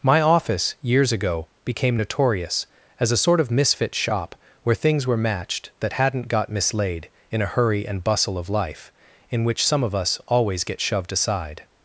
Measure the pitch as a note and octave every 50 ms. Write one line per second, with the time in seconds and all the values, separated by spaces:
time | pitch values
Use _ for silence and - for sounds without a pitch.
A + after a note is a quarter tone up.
0 | - C3+ C#3+ D#3+ D#3 D#3 E3 E3+ - - G#2 F2+ - - - _ - A#2+ B2 C3+
1 | C#3 A#2+ A#2+ G2 G#2 F#2 E2+ E2 D#2+ _ _ _ _ B2 A#2+ - - B2+ A#2+ A2+
2 | G#2+ - - - C#3 B2+ A2 F#2 E2+ E2 - - - _ _ _ _ _ _ _
3 | B2+ A2 A#2+ A2 - F3 F3 E3 D3 A2+ A#2 C3 C#3+ - - - A#2 G#2+ - -
4 | - - G#2+ G2 F2 - - _ _ - _ _ _ A#2+ A#2 - - D#3 D#3 D3
5 | B2+ B2+ A#2+ A2+ A2 A2+ G#2 F2+ F2+ - - - - - _ _ - G#2+ - -
6 | C3 C3+ B2+ C3 A2+ A#2 A#2 A2 G#2 - G#2 G#2 - - - G#2+ G2+ F#2+ F2 E2
7 | D#2+ - _ _ _ _ - A2 G#2 F#2 - B2+ A#2+ A2+ G#2+ G#2 G#2 G#2 G2+ F#2+
8 | F2+ A2 G#2+ - - - F#2+ F2+ F2 F#2+ G2+ G#2 F#2+ D#2 C#2 - - - _ _
9 | _ - - _ _ _ B2+ A#2 A#2 A#2 A2+ - - - D3+ C#3+ C3 G#2 G2 G2
10 | F2+ - - - - - B2 B2 A#2 G#2 F#2+ F2+ - - G2 - - - A2 G2
11 | F2 - F#2+ - - - G#2 F#2 E2 D2+ D2 - - _ _ _